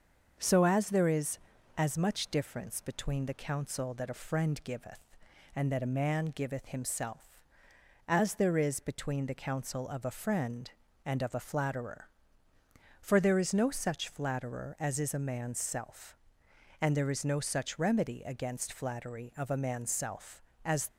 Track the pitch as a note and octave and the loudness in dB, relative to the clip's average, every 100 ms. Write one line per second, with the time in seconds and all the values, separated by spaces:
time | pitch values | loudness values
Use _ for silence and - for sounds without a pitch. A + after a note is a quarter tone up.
0 | _ _ _ _ - F#3 F3 G3+ G#3 G3 | _ _ _ _ 6 8 8 4 4 4
1 | E3+ D#3 D3+ - - _ _ - D#3 D#3+ | 6 4 0 -6 -12 _ _ 0 0 2
2 | F3+ - - D3 - A#2+ - - - - | 0 0 0 -2 -2 -8 -8 -8 -8 -6
3 | - C#3 C3+ C3+ - C#3+ C#3+ - B2+ B2 | -2 -2 -2 -6 -4 -4 -4 -4 -4 -4
4 | B2 B2 - D#3+ D#3+ D3 - A#2+ - - | -6 -8 -2 2 2 0 -4 -8 -8 -18
5 | _ - - - - - C#3+ C3 B2+ C3 | _ -20 -20 -20 -10 -2 0 2 0 2
6 | D3 D#3 D#3+ - C3+ C3+ - C3 B2 - | 2 2 -2 -4 -4 -4 -6 -6 -4 -4
7 | A#2 A2 - - _ _ - - - _ | -6 -8 -18 -20 _ _ -20 -20 -20 _
8 | - E3+ G#3+ - F#3+ E3 D3 C#3 - - | 2 4 4 4 4 6 4 0 -6 -4
9 | - C#3 C3+ C3 - C3+ - C3 C3 C3+ | -2 -2 -2 -4 -2 -4 -2 -6 -4 -4
10 | B2+ - - G3+ A#2+ A#2+ B2+ - _ _ | -4 -2 0 2 0 -4 -10 -18 _ _
11 | - C3 B2+ B2 - D3+ C#3 C3+ A#2+ - | -2 0 0 -2 -2 -2 0 -2 -6 -10
12 | - _ _ _ _ _ _ - - - | -16 _ _ _ _ _ _ -20 -20 -18
13 | - G3+ G3 F#3 F3+ G3 B3+ - - D#3 | 4 6 6 4 4 4 2 2 -2 -2
14 | - - C#3+ B2+ B2 B2 C3 - D3 C3+ | -8 -4 -2 -2 -4 -6 -8 -2 -2 0
15 | D3 C#3+ C#3 B2 A#2+ B2 - B2 - - | -2 0 -2 -2 -4 -4 -4 -4 -6 -14
16 | - - _ _ _ _ - - D#3 C#3+ | -20 -20 _ _ _ _ -20 0 2 4
17 | C#3 C#3 C#3+ C#3+ - C#3+ - - F3 A3+ | 2 0 0 0 0 -2 -4 0 2 2
18 | D#3 A#2+ - B2+ B2+ B2 - - B2+ A#2+ | 0 -4 -8 -6 -6 -4 -8 -6 -6 -6
19 | B2 A#2 A#2+ - C#3 C3+ C3 A#2+ A#2+ - | -8 -10 -12 -8 -4 0 0 -2 -4 -4
20 | A#2+ G2+ - - - _ E3 D#3 - | -4 -8 -14 -20 -20 _ -2 0 0